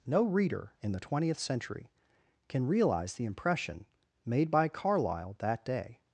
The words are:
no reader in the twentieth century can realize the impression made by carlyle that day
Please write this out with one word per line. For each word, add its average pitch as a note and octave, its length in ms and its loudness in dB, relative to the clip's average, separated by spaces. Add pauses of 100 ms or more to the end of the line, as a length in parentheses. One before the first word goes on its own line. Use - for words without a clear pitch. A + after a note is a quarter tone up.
no E3 180 2
reader F3 580 0
in G#2 120 -2
the F#2 60 -2
twentieth D#3+ 400 -2
century - 500 -6 (580)
can C3 180 0
realize B2+ 500 2
the A#2+ 100 -2
impression G#2 600 -2 (400)
made C#3 240 2
by D#3 180 4
carlyle G#2 720 0
that A2 260 -2
day A#2+ 340 -6 (140)